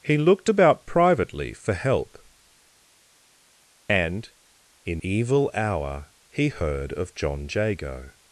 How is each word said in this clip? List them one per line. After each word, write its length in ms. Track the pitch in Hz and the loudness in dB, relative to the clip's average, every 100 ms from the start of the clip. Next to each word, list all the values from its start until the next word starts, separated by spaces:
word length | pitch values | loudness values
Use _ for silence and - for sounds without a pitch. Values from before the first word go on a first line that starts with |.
he 160 | - 151 | 0 2
looked 320 | 156 196 - | 4 4 4
about 380 | 202 170 - - | 6 6 4 0
privately 680 | 170 175 151 87 71 64 | 4 4 4 0 -4 -10
for 200 | - - | -6 -4
help; 440 | 92 135 104 - - - _ _ _ _ _ _ _ _ _ _ _ _ _ _ _ - | -2 0 0 -2 -14 -20 _ _ _ _ _ _ _ _ _ _ _ _ _ _ _ -2
and, 440 | 98 85 95 - _ _ _ _ _ - | 0 0 -4 -10 _ _ _ _ _ -8
in 160 | 82 | -6
evil 500 | 90 104 120 139 139 | -2 -2 0 0 0
hour, 580 | 101 107 87 71 71 71 _ _ | -2 -2 -2 -4 -8 -14 _ _
he 200 | - 147 | -4 -4
heard 440 | - 80 69 69 | -2 -4 -4 -6
of 220 | - 90 | -6 -8
John 340 | - 78 71 73 | -4 -6 -4 -6
Jago. 640 | 101 107 98 69 65 67 _ _ | -4 -2 -4 -8 -12 -16 _ _